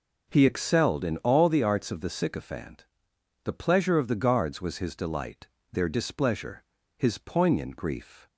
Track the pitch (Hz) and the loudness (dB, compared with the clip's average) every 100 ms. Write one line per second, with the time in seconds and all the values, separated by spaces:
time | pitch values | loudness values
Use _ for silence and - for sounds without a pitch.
0 | _ _ _ 151 135 - - 165 147 76 | _ _ _ 4 4 4 0 2 2 0
1 | 85 78 123 139 170 151 107 104 - 87 | -2 -2 2 4 4 2 2 0 -2 -6
2 | 87 - - - - 64 - - _ _ | -6 -4 -6 -6 -10 -12 -12 -20 _ _
3 | _ _ _ _ - - - 185 180 165 | _ _ _ _ -10 -6 2 2 4 2
4 | 117 107 123 123 80 71 90 - 87 - | 2 0 2 2 0 -4 -8 -4 -6 -4
5 | 87 76 62 - - _ _ 90 87 117 | -4 -4 -6 -12 -20 _ _ -4 -2 -2
6 | - - 135 110 - - _ _ _ _ | -6 -2 -2 0 -8 -14 _ _ _ _
7 | 123 - - 165 180 101 65 65 82 65 | -2 -2 -4 2 2 2 -2 -6 -4 -6
8 | - - _ | -10 -20 _